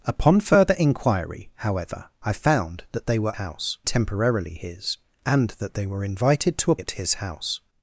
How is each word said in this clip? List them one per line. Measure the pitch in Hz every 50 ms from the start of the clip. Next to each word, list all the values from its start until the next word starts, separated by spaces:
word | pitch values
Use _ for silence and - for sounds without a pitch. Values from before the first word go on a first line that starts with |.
| _
"Upon | - 190 - - - 190 208
further | - - 208 202 190 - 190
inquiry, | - 165 147 131 - - 131 104 92 80 82 85 - - - _
however, | - - 110 98 92 85 - - - - - _ _ -
I | 107 104
found | - - 151 156 127 87 82 85 87 - -
that | - 113 -
they | - 117 110
were | 107 107
house | - - 101 85 76 - - - - _
temporarily | _ - - 120 110 - 101 98 113 123 120 104 85 85 85
his, | - - 90 85 95 - - - _ _ _ _ _ _
and | 135 139 139 123 101 - -
that | 101 98 _
they | 107 101
were | 98 98 98 98
invited | 101 95 95 123 135 151 143 - 185 165 -
to | - -
a | 160
at | - - -
his | - - 95 - -
house. | - 104 95 78 76 - - - - _ _ _ _